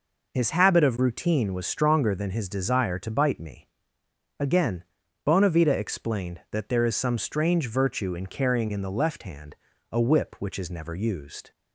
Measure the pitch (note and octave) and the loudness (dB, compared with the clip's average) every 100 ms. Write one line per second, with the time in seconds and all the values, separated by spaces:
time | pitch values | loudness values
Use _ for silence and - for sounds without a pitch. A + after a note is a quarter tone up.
0 | _ _ _ B2+ A#2+ E3 F#3+ E3+ D3 A#2 | _ _ _ -2 -2 4 6 6 4 4
1 | B2+ - E3 D#3+ G#2 F#2 F2+ - D3+ D#3 | 0 2 2 2 2 -2 -4 0 2 4
2 | A#2 F#2+ G2+ G#2+ F#2+ G2 F2+ B2+ A2 F2+ | 2 0 -2 -4 -4 -4 0 0 0 -2
3 | - A2+ D3+ - E2 B1 _ _ _ _ | -2 0 0 -2 -8 -14 _ _ _ _
4 | _ _ _ _ C#3+ F3+ C#3+ F2+ - _ | _ _ _ _ 0 2 0 -4 -10 _
5 | _ _ - F3+ G3+ D#3+ D#3 G#2 G#2+ - | _ _ 0 4 4 4 2 2 -2 -6
6 | A#2 G#2+ F2+ F2 _ A2 - A#2+ A#2+ - | -4 -2 -4 -8 _ -6 -2 0 2 0
7 | B2+ A#2+ - D3+ E3 F3 B2+ A#2 C3 - | -2 -2 -4 -2 0 0 0 0 0 0
8 | F#2+ F2 F#2 - C3 B2 G#2+ G2+ F#2+ G2+ | -4 -4 -8 -2 0 0 -2 -2 -4 -2
9 | D#3 - G2 D2 D2 - _ _ _ A#2 | -2 -4 -12 -12 -14 -18 _ _ _ -2
10 | A#2 D3 E2+ - F#2+ - E2+ F2 D#2 E2+ | 2 2 0 -6 -6 -6 -6 -6 -6 -4
11 | A2 F2 C#2+ - - _ _ | -2 -4 -8 -16 -18 _ _